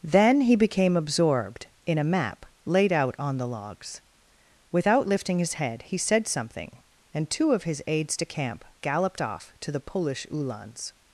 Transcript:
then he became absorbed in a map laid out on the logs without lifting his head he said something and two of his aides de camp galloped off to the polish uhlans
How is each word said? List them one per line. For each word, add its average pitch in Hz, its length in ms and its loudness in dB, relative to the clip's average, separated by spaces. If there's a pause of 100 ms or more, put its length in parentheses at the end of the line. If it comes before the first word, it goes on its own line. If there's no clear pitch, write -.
then 214 380 6
he 247 140 6
became 190 420 4
absorbed 147 680 0 (180)
in 165 120 0
a 147 60 2
map 156 420 -2 (200)
laid 190 260 4
out 139 280 2
on 139 180 -2
the 123 100 -4
logs 104 540 -10 (720)
without 202 360 2
lifting 190 320 0
his 170 140 -2
head 117 300 -6
he - 140 -6
said 220 300 0
something 113 440 -6 (420)
and 156 160 -2
two 311 220 0
of 214 120 0
his 156 240 -4
aides 156 280 -2
de 170 100 -4
camp 127 380 -6 (180)
galloped 175 380 -2
off 110 400 -6
to - 120 -8
the 143 80 -4
polish 151 520 -4
uhlans 117 600 -8 (220)